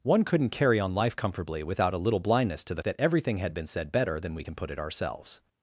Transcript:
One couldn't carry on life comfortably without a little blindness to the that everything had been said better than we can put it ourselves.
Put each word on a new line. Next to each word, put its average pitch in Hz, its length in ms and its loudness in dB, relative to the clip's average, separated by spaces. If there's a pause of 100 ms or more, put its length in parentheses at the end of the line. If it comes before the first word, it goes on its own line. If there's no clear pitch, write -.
One 196 200 4
couldn't 151 260 2
carry 120 300 4
on 95 160 0
life 113 200 2
comfortably 80 460 -4
without 90 320 0
a 90 60 -2
little 101 200 2
blindness 101 440 2
to - 100 -6
the 82 100 -4
that 98 160 -2
everything 143 380 2
had 90 140 -2
been 80 140 -6
said 78 240 -4
better 90 300 0
than 82 160 -6
we 78 80 -8
can 80 140 -10
put 78 140 -8
it 73 80 -6
ourselves. - 640 -6 (220)